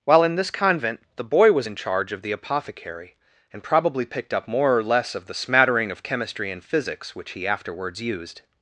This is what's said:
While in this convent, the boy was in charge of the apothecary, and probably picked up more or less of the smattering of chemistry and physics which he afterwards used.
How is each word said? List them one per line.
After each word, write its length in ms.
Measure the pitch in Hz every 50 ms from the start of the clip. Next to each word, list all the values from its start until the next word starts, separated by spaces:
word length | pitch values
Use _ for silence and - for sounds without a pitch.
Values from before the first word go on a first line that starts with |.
| _
While 200 | - 151 165 165
in 120 | 165 165
this 140 | 180 190 185
convent, 520 | - - 202 190 180 151 120 113 113 - _ _ _
the 80 | - 120
boy 280 | 107 147 170 220 220
was 160 | 196 143 117
in 100 | 110 104
charge 380 | - - 104 92 95 98 98
of 100 | 104 98
the 80 | 110 104
apothecary, 880 | 104 104 - - 139 147 - - - - - 87 82 85 85 - _ _ _ _ _ _ _ _
and 120 | - 107 -
probably 400 | - 160 160 160 170 135 131 120
picked 280 | - - 139 113 _
up 140 | 117 98 -
more 300 | - 113 127 143 139 127
or 80 | 117 110
less 320 | 110 117 123 120 - -
of 100 | 98 92
the 80 | - 92
smattering 560 | - - - 127 131 131 123 123 117 113 101
of 140 | 90 - -
chemistry 480 | - 139 123 117 - - - 104 98
and 100 | 92 92
physics 540 | - - - 156 127 - 78 _ - - -
which 160 | 95 87 -
he 140 | - 95 90
afterwards 540 | 98 104 - - 101 87 87 92 92 87 98
used. 420 | 117 117 107 87 82 82 - - _ _ _ _